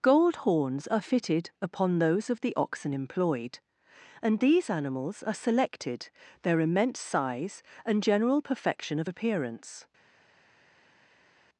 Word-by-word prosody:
Gold 315 +6 +7
horns 145 - 0
are 225 -1 +1
fitted 180 -7 0
upon 185 -2 0
those 170 +8 +2
of 240 -1 -2
the 250 -3 -2
oxen 150 - -2
employed, 135 -2 -2 0.6
and 220 -1 +2
these 320 +6 +5
animals 140 +4 -4
are 220 - -2
selected 235 - -1 0.3
their 165 -3 +3
immense 200 +10 +2
size 140 +7 -3 0.2
and 215 -2 +1
general 225 +7 +4
perfection 245 - -2
of 160 - -3
appearance. 180 - -4
190 Hz, 120 wpm, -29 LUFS, 155-230 Hz, 0.6 s, Gold